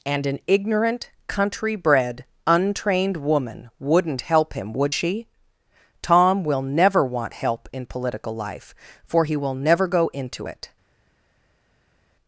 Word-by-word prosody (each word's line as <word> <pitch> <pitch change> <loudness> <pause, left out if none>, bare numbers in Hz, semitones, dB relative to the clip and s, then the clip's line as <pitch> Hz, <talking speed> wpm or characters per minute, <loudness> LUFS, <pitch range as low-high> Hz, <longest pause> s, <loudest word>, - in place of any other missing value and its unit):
"And 140 0 -1
an 140 0 -2
ignorant, 215 +4 +1 0.2
country 205 +2 -1
bred, 130 - +2 0.2
untrained 190 +1 +2
woman 140 -6 -2
wouldn't 155 -2 +1
help 160 -1 +2
him, 105 +3 -7
would 140 +3 0
she?" 190 +9 -2 0.8
"Tom 180 +2 +5
will 140 -3 0
never 170 +6 +4
want 125 -2 -5
help 115 - -4
in 130 -1 -8
political 125 -2 -6
life, 105 -3 -9 0.3
for 165 0 +2
he 155 -1 -2
will 140 -2 -3
never 165 +8 +3
go 175 -2 +2
into 130 -3 -8
it. - - -12
155 Hz, 130 wpm, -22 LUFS, 135-185 Hz, 0.8 s, Tom